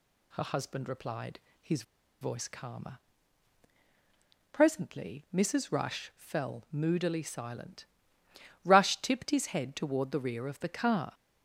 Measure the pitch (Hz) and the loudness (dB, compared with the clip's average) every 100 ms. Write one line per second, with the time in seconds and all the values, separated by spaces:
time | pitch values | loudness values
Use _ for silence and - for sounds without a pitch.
0 | _ _ _ - 120 143 - 139 127 131 | _ _ _ -8 -2 -4 -4 -8 -6 -6
1 | 131 117 120 - _ _ - 147 - _ | -8 -8 -10 -12 _ _ -2 -2 -2 _
2 | _ _ 131 120 - - 123 117 - 131 | _ _ -6 -6 -8 -10 -12 -10 -12 -14
3 | _ _ _ _ _ _ _ _ _ _ | _ _ _ _ _ _ _ _ _ _
4 | _ _ _ _ _ - 311 - - 143 | _ _ _ _ _ 6 6 6 -8 -8
5 | 85 127 - 180 202 285 - 143 131 - | -10 -10 -2 0 2 0 0 -2 -2 -6
6 | - _ - 160 127 120 - 147 160 175 | -12 _ -6 -4 -4 -8 -6 -2 2 2
7 | 175 165 147 - 120 120 - - - _ | 0 -2 -6 -10 -10 -10 -12 -16 -20 _
8 | _ _ _ - - - 170 190 190 - | _ _ _ -20 -20 -10 8 8 8 -2
9 | - 254 - 285 - 170 127 - 151 135 | 0 -2 2 0 0 -2 -2 -4 -2 0
10 | 135 151 127 117 135 143 170 - 240 208 | 0 -2 -2 -4 -6 -6 -8 0 2 2
11 | - - _ _ | 0 -10 _ _